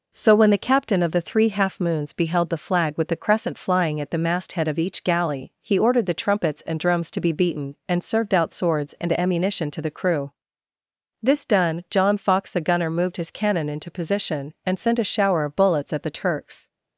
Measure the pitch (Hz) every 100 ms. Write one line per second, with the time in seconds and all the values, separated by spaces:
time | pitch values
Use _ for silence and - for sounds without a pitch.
0 | _ - - 214 214 208 - 269 - 185
1 | 170 175 - 220 220 196 190 - 175 160
2 | 147 - 165 175 170 160 - 180 156 151
3 | 156 170 - 214 - - - 185 165 151
4 | 143 160 165 180 - - 156 147 180 -
5 | - 170 170 139 135 _ - 190 226 254
6 | 185 170 - 202 156 - - 165 180 175
7 | 165 - 170 151 180 156 139 - - 175
8 | - 220 214 185 165 - 175 156 147 -
9 | 175 - 180 170 190 - 147 160 151 -
10 | 185 160 139 _ _ _ _ _ _ _
11 | _ _ 226 294 - 196 170 165 - 196
12 | 190 208 - 190 - 185 160 175 165 165
13 | 180 175 165 - 208 185 147 151 165 -
14 | 160 202 - 156 139 _ - 185 - 233
15 | 208 - 196 170 147 - 190 156 139 147
16 | - - 185 151 _ - - _ _